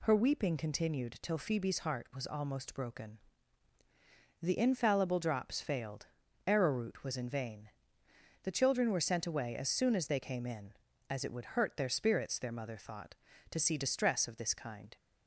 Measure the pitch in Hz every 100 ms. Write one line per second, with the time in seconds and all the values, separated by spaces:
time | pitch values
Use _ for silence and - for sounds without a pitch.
0 | - 214 247 294 185 160 156 143 165 147
1 | 120 - - 160 - 214 190 180 165 127
2 | - 131 123 147 143 135 - - 123 -
3 | 110 110 - _ _ _ _ _ _ _
4 | _ - _ _ 170 - 240 262 226 202
5 | 185 180 165 135 - - - 135 110 104
6 | - _ _ _ - 208 170 131 117 -
7 | 139 127 123 139 123 107 107 _ _ _
8 | _ - - _ - - 254 247 233 185
9 | - 175 170 151 120 120 135 - 254 208
10 | - 139 - 123 123 110 101 - _ _
11 | _ 135 - 123 - - 220 - 131 -
12 | 220 180 - - 120 117 110 110 - 107
13 | - - _ - - 165 - 151 131 -
14 | 196 131 - 117 113 - 120 104 104 -
15 | _ _